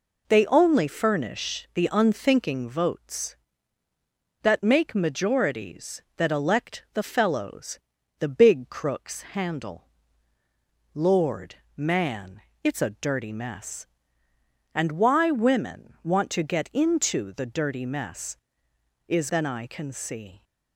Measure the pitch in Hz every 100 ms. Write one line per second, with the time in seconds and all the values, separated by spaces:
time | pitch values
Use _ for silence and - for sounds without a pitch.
0 | _ _ _ 214 - 285 349 277 151 -
1 | 220 202 113 - - - - - 175 208
2 | 220 208 - 262 - 131 120 139 170 -
3 | _ - - - _ _ _ _ _ _
4 | _ _ _ _ 214 214 208 285 330 208
5 | 165 135 190 262 175 117 98 - - -
6 | _ - 165 151 143 226 - - _ -
7 | - - 208 131 101 - - - _ _
8 | _ _ 147 131 233 147 127 - 151 123
9 | - - - 202 180 151 104 82 _ _
10 | _ _ _ _ _ _ _ _ _ 147
11 | 170 190 151 107 - - _ - 151 180
12 | 165 110 95 95 _ _ 302 - 117 104
13 | 143 135 110 107 120 95 - - - _
14 | _ _ _ _ _ _ _ 151 160 156
15 | 226 294 330 269 233 262 110 - - _
16 | 165 185 - - 151 170 147 262 320 339
17 | - 139 98 98 123 160 147 131 127 143
18 | 104 98 - - _ _ _ _ _ _
19 | _ 170 143 170 151 120 120 - 143 123
20 | - 117 104 90 _ _ _